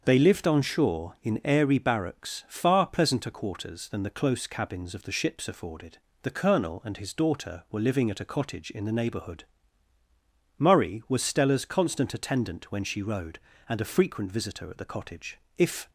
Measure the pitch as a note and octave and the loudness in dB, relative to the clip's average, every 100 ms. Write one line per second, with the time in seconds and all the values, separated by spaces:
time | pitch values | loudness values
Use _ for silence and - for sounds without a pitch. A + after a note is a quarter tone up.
0 | - C3 D#3+ G3+ F3 D3+ C#3 - B2+ E2 | 6 8 8 6 4 2 2 2 2 0
1 | E2+ - A2 G#2+ - C#3+ C#3+ C#3 C3+ A2+ | -8 -8 -4 -2 2 2 4 4 2 0
2 | F2 - - - - - F3 F#3+ F3 - | -2 -10 -12 -12 -14 0 4 4 2 2
3 | D#3 B2 A#2+ - G#2 E2+ - E2 - G#2 | 2 2 -4 -6 -8 -6 -10 -12 -8 -6
4 | G2 - C#3 B2 - - G#2 F#2 F2 G2 | -6 -2 0 0 -4 -6 -6 -6 -8 -10
5 | - - E3 - - - F2 D#2+ E2 - | -6 -2 -2 -4 -12 -10 -12 -12 -16 -20
6 | _ _ - - F#3+ F#3+ E2+ E2+ G#2 G2 | _ _ -8 0 2 2 2 -4 -8 -8
7 | G2 - D#3+ D3 - E2+ _ G#2+ A#2 C3 | -10 0 0 0 -6 -12 _ -2 0 2
8 | A#2 F#2+ G2+ D3 C3+ F2 D#2+ A2 G#2 A#2 | 0 -2 -4 -4 -4 -8 -10 -6 -2 0
9 | A#2 G2 - E2+ - _ _ _ _ _ | -2 -4 -8 -14 -18 _ _ _ _ _
10 | _ _ _ _ _ _ D3+ F#3 F2 G#2+ | _ _ _ _ _ _ 6 6 4 -4
11 | - B2+ - - C#3 C3+ - - F3 - | -2 -2 0 2 4 2 0 0 0 0
12 | B2+ - - C3+ G2+ F2 - G#2 G2 G#2 | -4 -4 -2 -2 -2 -6 -8 -6 -4 -4
13 | G2+ G#2 D#2+ - _ _ - A2 A2+ - | -4 -4 -6 -14 _ _ -8 -4 0 2
14 | F#3+ - G2 G#2+ G#2 - E2 F2+ F#2 G#2 | 2 0 -4 -4 -6 -10 -12 -12 -8 -8
15 | - E2+ - - _ - E3+ - - | -10 -14 -14 -18 _ 0 0 0 -12